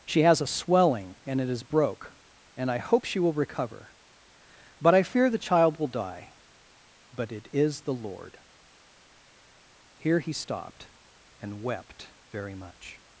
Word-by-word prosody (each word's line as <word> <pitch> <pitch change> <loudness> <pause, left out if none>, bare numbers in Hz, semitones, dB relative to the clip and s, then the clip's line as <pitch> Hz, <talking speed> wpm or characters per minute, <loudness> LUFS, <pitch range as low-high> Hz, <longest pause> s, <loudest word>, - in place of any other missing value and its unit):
She 160 - +3
has 165 -1 +7
a 145 - -2
swelling, 140 - +3
and 135 -1 -2
it 130 -1 -2
is 125 -1 -4
broke, 150 +3 -1 0.4
and 130 0 -2
I 120 - -1
hope 235 - +1
she 195 - -2
will 170 -2 +2
recover; 145 -4 -5 0.9
but 170 +3 +7
I 190 - +7
fear 250 +7 +3
the 225 - -1
child 165 -7 +4
will 155 -1 -2
die, 115 -8 -8 0.8
but 120 -3 -6
it 105 -2 -12
is 150 0 +1
the 145 - -4
Lord,' 110 -7 -11 1.6
Here 165 +2 +2
he 160 -1 -6
stopped, - - -8 0.5
and 105 0 -11
wept 120 0 -9 0.2
very 100 -2 -9
much. 95 -2 -16
140 Hz, 150 wpm, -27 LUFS, 115-165 Hz, 1.6 s, has